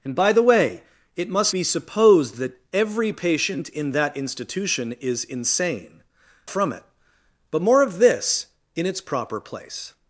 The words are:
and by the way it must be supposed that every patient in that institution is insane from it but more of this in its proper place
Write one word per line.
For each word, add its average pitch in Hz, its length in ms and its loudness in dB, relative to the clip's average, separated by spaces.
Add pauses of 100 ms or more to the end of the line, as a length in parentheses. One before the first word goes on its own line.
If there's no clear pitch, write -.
and 135 120 -8
by 196 180 4
the 226 100 4
way 214 400 4 (320)
it 180 140 -6
must 196 260 0
be 185 120 -2
supposed 165 720 4
that 127 220 -6 (140)
every 214 380 -2
patient 156 580 -2
in 147 240 -6
that 147 240 0
institution 135 800 -6
is 123 300 -4
insane 123 800 -6 (400)
from 185 280 -4
it 92 120 -14 (680)
but 160 120 -2
more 247 200 4
of 196 160 -2
this 180 480 2 (280)
in 165 120 -4
its 190 140 -4
proper 117 400 -6
place - 540 -16 (160)